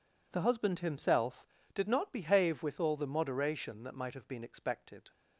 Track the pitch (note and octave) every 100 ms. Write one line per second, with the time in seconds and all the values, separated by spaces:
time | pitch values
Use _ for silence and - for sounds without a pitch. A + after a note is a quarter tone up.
0 | _ _ _ F3 G3+ A#3 G3+ F3+ E3+ C#3+
1 | - C#3+ A#2+ - - _ _ - F#3+ B3
2 | G#4 B3 D#3 G3 F3 D3 D#3 C3+ E3 D3
3 | C#3+ D3+ D3+ B2+ D3 D#3 - G#2+ B2 A#2+
4 | B2+ B2+ - B2 A#2 - - A#2+ - G2+
5 | - _ _